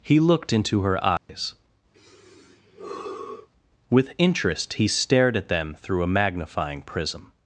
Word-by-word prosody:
He 150 +1 +5
looked 165 0 +3
into 105 -2 +1
her 95 -1 0
eyes, - - -2 2.4
with 130 +2 +3
interest 175 0 +1
he 110 - +2
Stared 130 +2 +3
at 100 - -3
them 80 -3 -2
through 90 -2 -2
a 90 +1 -1
magnifying 85 -7 -2
prism. - - -7
100 Hz, 120 wpm, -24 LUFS, 90-130 Hz, 2.4 s, He